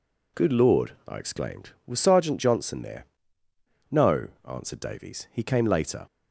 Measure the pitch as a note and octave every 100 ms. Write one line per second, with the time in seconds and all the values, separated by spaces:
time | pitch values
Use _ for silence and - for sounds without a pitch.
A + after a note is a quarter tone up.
0 | _ _ _ - E3 A#2+ B2 D#2 A#1+ -
1 | - G1+ - - B1 G1+ - _ - B2
2 | G3 F#3 D#3+ C3+ B2 A2 - C2+ A1 A1+
3 | - _ _ _ _ _ _ _ _ D3
4 | A#2+ C#2+ G#1 _ - B1+ - - A1 G#1
5 | - - - - A2+ B2+ A2+ E2+ D#2 -
6 | - _ _